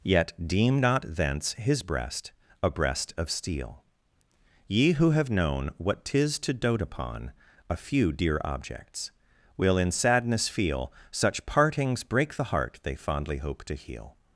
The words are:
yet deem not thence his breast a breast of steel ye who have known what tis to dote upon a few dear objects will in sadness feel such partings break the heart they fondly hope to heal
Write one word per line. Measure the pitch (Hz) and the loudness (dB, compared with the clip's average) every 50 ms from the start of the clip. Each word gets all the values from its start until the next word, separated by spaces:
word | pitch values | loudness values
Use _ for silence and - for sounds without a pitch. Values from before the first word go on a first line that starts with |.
| _ | _
yet | 92 95 85 82 - - - 85 | 4 4 4 4 2 -4 -8 -4
deem | 78 90 98 113 123 135 139 | 0 2 4 4 4 4 4
not | 131 123 127 135 - | 2 2 2 0 -2
thence | - 80 78 82 69 69 76 - - - | -6 -2 -2 0 0 0 -2 -4 -6 -8
his | - 107 127 147 127 - | -4 -2 0 0 0 -2
breast | - 78 64 60 - - - - - _ _ _ _ - _ - | -4 -4 -4 -4 -6 -10 -12 -12 -14 _ _ _ _ -6 _ -2
a | 90 | -2
breast | 71 87 78 67 - - - - - | 0 0 0 0 0 -4 -6 -8 -6
of | - 82 - | -6 -4 -4
steel | - - - 95 85 69 62 57 62 - _ _ _ _ _ _ _ _ _ _ _ _ _ _ _ _ _ | -4 -6 -4 -6 -6 -6 -6 -10 -14 -18 _ _ _ _ _ _ _ _ _ _ _ _ _ _ _ _ _
ye | - 95 110 135 165 175 | 0 2 4 4 4 6
who | 139 165 165 | 6 4 4
have | 151 156 151 131 | 6 4 2 2
known | 110 92 85 76 69 67 67 73 - | 2 2 2 2 0 -2 -4 -6 -8
what | - 85 95 - - _ | -4 -2 -2 -2 -2 _
tis | - - 139 147 151 147 - | -2 0 2 2 2 -2 -4
to | - - 135 | -4 -4 -4
dote | 113 - 120 117 110 | 0 0 0 0 0
upon | - - - - 65 60 57 57 58 62 - _ _ _ _ _ _ - | -2 -6 -6 -8 -8 -8 -8 -10 -10 -12 -14 _ _ _ _ _ _ -6
a | 85 | -6
few | - - - 143 139 113 82 | -6 -4 -2 2 2 2 2
dear | 71 - 90 80 76 76 - | 2 2 0 2 2 0 -2
objects | 78 69 64 - - 60 - - _ _ - - - _ _ _ _ _ _ _ _ _ | -4 -6 -6 -8 -10 -12 -14 -14 _ _ -10 -10 -10 _ _ _ _ _ _ _ _ _
will | - 92 95 92 | 2 4 4 6
in | 92 90 90 | 4 4 2
sadness | - - - 120 120 123 120 120 117 110 - | 0 2 4 4 4 4 2 0 0 0 -2
feel | - - - 101 80 71 65 64 - _ - - - | -2 -2 0 0 0 0 -2 -6 -8 _ -20 -20 -12
such | - - - 120 - - _ | -2 0 0 0 0 -2 _
partings | - - 147 147 156 151 151 139 131 127 117 - | 0 2 4 4 4 2 -2 -2 -2 -2 -4 -4
break | _ 107 127 151 151 - | _ 0 0 0 0 -4
the | - - | -6 -4
heart | - - 78 62 62 - - _ | -2 0 -2 -2 -2 -8 -10 _
they | 73 65 | -8 -8
fondly | - - - 76 73 73 - 76 | -6 -4 -4 -4 -4 -2 -4 -6
hope | 67 71 71 67 - - | -4 -4 -6 -8 -8 -8
to | - 78 | -10 -10
heal | 71 - - 62 55 53 57 _ _ _ _ _ | -10 -10 -14 -14 -14 -14 -18 _ _ _ _ _